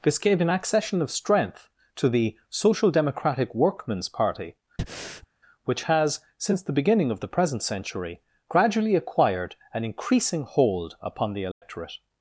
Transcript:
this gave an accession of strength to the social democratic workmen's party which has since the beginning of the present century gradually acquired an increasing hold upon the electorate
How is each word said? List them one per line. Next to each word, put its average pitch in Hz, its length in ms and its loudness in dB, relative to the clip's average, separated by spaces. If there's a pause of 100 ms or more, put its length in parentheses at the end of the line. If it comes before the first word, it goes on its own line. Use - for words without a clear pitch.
this 147 140 0
gave 202 240 2
an 170 80 2
accession 185 500 0
of 151 120 -2
strength - 580 -2 (280)
to 139 120 2
the 113 280 2 (120)
social 214 400 2
democratic 143 640 0
workmen's 113 540 0
party 92 480 -2 (1080)
which 123 180 -2
has 156 380 2 (180)
since 190 240 -2
the 151 100 -6
beginning 147 380 2
of 101 100 -4
the - 80 -6
present 143 340 0
century 90 600 -6 (260)
gradually 214 460 2
acquired 101 600 0 (180)
an 113 100 -2
increasing - 600 0
hold 92 580 0
upon 107 320 -4
the 101 80 -4
electorate 92 520 -10 (260)